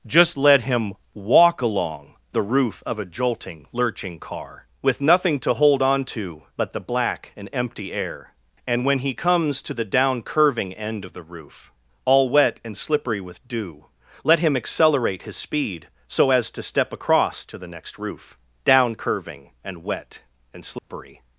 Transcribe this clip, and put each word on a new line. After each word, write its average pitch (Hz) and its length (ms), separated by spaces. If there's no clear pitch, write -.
Just 165 300
let 139 280
him 117 300
walk 143 480
along 82 540
the 117 100
roof 113 460
of 120 100
a 104 80
jolting, 92 680
lurching 107 480
car, - 460
with 131 180
nothing 156 420
to 127 120
hold 135 300
on 135 220
to 90 360
but 110 160
the 107 60
black 113 560
and 101 180
empty 117 400
air, 85 400
and 123 180
when 139 160
he 131 140
comes 165 480
to 147 140
the 117 100
down 127 380
curving 120 500
end 107 320
of 90 80
the 90 100
roof, 80 480
all 135 240
wet 135 340
and 110 140
slippery 127 420
with 90 260
dew, 98 420
let 156 160
him 156 160
accelerate 127 680
his 104 120
speed 113 520
so 139 220
as 127 200
to - 120
step - 320
across 120 500
to - 140
the 87 100
next 85 300
roof, 104 400
down 127 320
curving 82 540
and 87 180
wet 92 380
and 90 100
slippery. 69 560